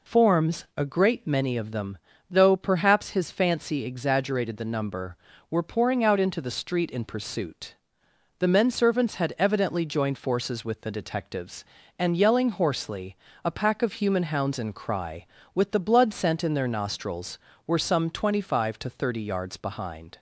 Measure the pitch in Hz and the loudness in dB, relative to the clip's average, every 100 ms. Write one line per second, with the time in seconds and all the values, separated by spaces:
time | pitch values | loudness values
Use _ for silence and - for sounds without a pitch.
0 | _ 233 226 175 160 170 - - 143 165 | _ 6 6 6 2 -2 -8 -6 -4 4
1 | 202 240 - 135 135 120 110 107 98 98 | 4 2 -2 0 0 -2 -2 -4 -4 -8
2 | _ _ _ 180 190 190 - 180 196 202 | _ _ _ 4 6 6 2 2 4 2
3 | - 202 170 - 180 160 - 147 117 127 | 2 -4 -4 0 0 0 -2 -4 -4 -4
4 | 135 135 131 131 113 107 113 113 107 92 | 0 0 0 -2 -2 -4 -4 -2 -4 -6
5 | 92 87 _ - _ 165 170 226 240 254 | -8 -12 _ -20 _ -4 -2 0 2 2
6 | 220 202 190 175 131 - - 175 170 123 | 2 4 2 0 -6 -8 -4 -2 -2 -4
7 | 113 110 - - 87 - - _ _ _ | -6 -8 -6 -6 -6 -10 -18 _ _ _
8 | _ _ _ _ 180 185 247 - 233 233 | _ _ _ _ 2 4 4 4 2 4
9 | 240 - 165 - 190 202 196 175 160 151 | -2 0 -4 0 0 2 0 0 -2 0
10 | 139 135 135 123 - 117 113 107 110 104 | 0 -2 -2 -2 -2 -6 -4 -6 -6 -6
11 | - 104 - 95 87 - - - - - | -4 -6 -4 -8 -8 -14 -20 -20 -20 -2
12 | 175 170 202 247 254 190 165 131 - 101 | 0 4 4 4 0 2 0 0 -6 -8
13 | 92 - - - 170 - 214 208 220 - | -10 -14 -20 -8 -6 0 -2 0 -2 0
14 | 202 190 160 147 139 135 110 - - 101 | 0 2 0 0 -2 -2 -6 -6 -4 -4
15 | 85 80 - - - - 196 208 180 233 | -4 -10 -16 -20 -8 -2 0 0 4 4
16 | 247 - 170 160 160 147 127 110 104 - | 4 2 -2 0 0 0 0 -2 -4 -4
17 | 104 87 90 - _ _ - 165 - 170 | -6 -6 -8 -16 _ _ -2 -2 2 0
18 | 165 - 208 208 190 127 110 110 127 - | 0 -2 0 0 0 -2 -2 -4 -10 -4
19 | 131 113 104 92 95 - 101 98 92 80 | -4 -2 -4 -4 -6 -8 -10 -6 -8 -8
20 | 82 - | -16 -20